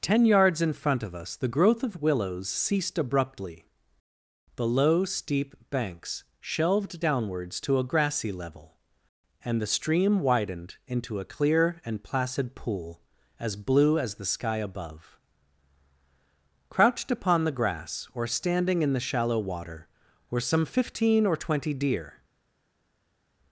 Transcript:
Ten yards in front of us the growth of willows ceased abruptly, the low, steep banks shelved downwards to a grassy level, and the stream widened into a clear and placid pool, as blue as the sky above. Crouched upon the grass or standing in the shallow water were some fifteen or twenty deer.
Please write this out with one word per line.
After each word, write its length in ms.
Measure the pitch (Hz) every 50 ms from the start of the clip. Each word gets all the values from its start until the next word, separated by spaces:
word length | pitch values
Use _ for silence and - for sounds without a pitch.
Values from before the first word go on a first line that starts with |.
Ten 240 | - - 202 240 240
yards 380 | 220 214 196 190 185 170 151 165
in 100 | 160 147
front 300 | - - 147 135 120 113
of 100 | 95 87
us 220 | 87 82 - -
the 120 | - -
growth 360 | 120 - 139 175 214 233 233 -
of 180 | 233 190 151
willows 480 | 147 156 147 120 101 92 90 92 98 -
ceased 480 | - - - - 202 196 170 - _
abruptly, 680 | 180 143 123 139 139 131 131 - - 98 87 82 80 _ _ _ _ _ _ _ _ _ _ _ _ _ _ _ _ _ _ _
the 100 | - 120
low, 400 | 117 120 131 139 156 165 175 190
steep 500 | 185 - - - - 147 139 139 135 - _ - _
banks 540 | - 135 117 95 87 85 - - - - _ _ _ _
shelved 640 | - - - - 160 170 196 214 202 - - 160
downwards 600 | 170 156 143 127 113 104 92 90 90 92 - -
to 160 | - - 135 131
a 60 | 127
grassy 460 | 127 - 160 151 147 143 - - 107
level, 460 | 95 90 87 85 76 - - - _ _ _ _ _ _ _ _ _ _ _ _ _ _ -
and 160 | 123 117 113
the 60 | 107
stream 540 | 101 - - - 156 160 175 190 202 208 196
widened 560 | 151 131 123 117 107 92 92 85 87 90 - _ _
into 320 | - 123 120 113 - 110 98
a 60 | 95
clear 560 | - - - 147 147 156 165 165 175 170 165 -
and 200 | 120 110 104 -
placid 500 | - - 131 127 127 - - 131 123 -
pool, 460 | - - 123 104 92 82 85 85 _ _ _ _ _ _ _ _ _
as 160 | 117 113 98
blue 420 | 101 98 - 131 143 147 151 156 160
as 160 | 131 110 -
the 120 | - 101
sky 320 | - - - - 113 110 110
above. 600 | 107 101 90 95 87 80 80 80 - - - _ _ _ _ _ _ _ _ _ _ _ _ _ _ _ _ _ _ _ _ _ _ _ _ _ _ _ _ _ _ _
Crouched 400 | - - 196 247 - - - -
upon 320 | - - - 185 175 165
the 100 | 160 160
grass 540 | 135 123 117 101 85 80 80 - - - - - _
or 120 | 120 117 117
standing 540 | - - - 180 175 180 180 180 185 170
in 100 | 156 143
the 80 | 135 127
shallow 380 | 123 - - 123 120 117 117 113
water 500 | 104 95 90 85 85 85 82 78 78 _ _ _ _ _ _ _ _ _
were 100 | 123 123
some 240 | 123 - - 160 160
fifteen 640 | - - 254 247 - _ - 226 226 220 220 220
or 100 | 202 165
twenty 380 | 151 - - 156 143 - 156 143
deer. 440 | 131 139 139 120 87 78 - - _ _ _ _ _ _ _ _ _ _ _ _ _ _ _ _ _ _ _ _ _ _ _ _ _ _ _